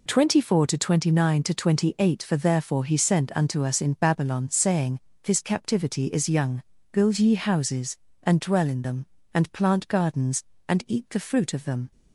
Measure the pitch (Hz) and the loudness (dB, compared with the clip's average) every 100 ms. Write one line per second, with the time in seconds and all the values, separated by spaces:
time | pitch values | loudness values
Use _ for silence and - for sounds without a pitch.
0 | - 247 302 302 - 170 151 156 - 170 | 0 2 4 2 4 2 2 -2 0 2
1 | 170 165 165 156 147 165 175 156 165 - | 2 2 2 0 -2 -2 0 2 0 2
2 | 196 147 - 151 170 165 - 139 135 151 | 0 0 -4 0 2 0 0 -4 0 0
3 | - 180 135 156 151 151 135 - 143 143 | 2 0 0 -2 -2 0 -2 -2 -2 0
4 | 160 160 135 127 131 - 196 175 131 131 | 0 0 -2 -4 -4 -2 0 0 -2 -4
5 | - - - 190 - 208 - 180 160 - | -10 -10 -4 -4 -2 -6 -2 -2 -2 -4
6 | 135 - 147 156 131 127 - - _ 202 | -2 -2 0 0 0 -4 -10 -20 _ 0
7 | 208 202 220 214 208 175 135 131 127 - | 2 4 2 2 0 0 0 -4 -6 -12
8 | - - - 170 180 196 151 127 127 127 | -20 -6 0 0 2 0 0 -2 -4 -6
9 | 131 - _ 170 165 - 190 190 - 196 | -10 -18 _ -2 -2 0 0 0 0 0
10 | 170 139 131 131 - - - 185 - 240 | 0 0 -2 -4 -8 -20 -2 -2 0 -6
11 | - 208 - 262 175 139 143 123 123 _ | -4 -8 -2 -2 -2 -4 -4 -6 -6 _
12 | _ | _